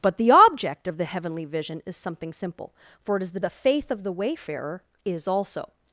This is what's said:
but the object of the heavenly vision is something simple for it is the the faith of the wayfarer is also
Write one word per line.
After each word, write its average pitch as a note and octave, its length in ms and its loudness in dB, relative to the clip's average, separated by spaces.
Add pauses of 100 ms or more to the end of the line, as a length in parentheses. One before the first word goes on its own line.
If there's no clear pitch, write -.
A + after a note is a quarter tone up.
but F#3+ 160 0
the A#3 140 4
object D4 560 6
of D#3+ 100 -6
the E3+ 80 -2
heavenly E3 400 -8
vision D#3 400 -8
is F#3 100 -8
something E3 380 -8
simple - 420 -4 (280)
for G3+ 160 -2
it F#3+ 60 -2
is F3 100 -8
the F#3+ 60 -6
the F3+ 120 -2
faith C#4 400 0
of G#3+ 140 -6
the G3 80 -4
wayfarer E3+ 680 -6 (220)
is E3+ 220 -4
also F#3+ 480 -4 (180)